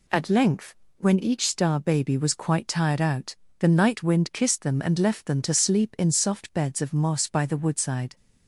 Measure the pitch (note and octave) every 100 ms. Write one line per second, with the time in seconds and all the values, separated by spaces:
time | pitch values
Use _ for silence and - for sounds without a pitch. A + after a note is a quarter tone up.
0 | _ F3 D#3+ G#3 B3+ - - - - _
1 | F#3+ F#3+ A3+ B3 - - E3+ D3 D#3 D3+
2 | C#3 C3+ D3+ - - D#3+ - E3+ D#3+ C#3+
3 | D#3+ C3 - - - _ E3+ E3 A3 -
4 | E3 E3+ E3+ - B3 - D3 C3+ - E3+
5 | G3+ G#3+ - C#3 C3+ D#3 - G3 G#3+ -
6 | F3 - G3+ G3+ - F3 C#3+ - C#3+ D3+
7 | D#3 D3+ - D#3 C#3+ D3+ D#3+ D3+ - B2+
8 | B2+ - _ _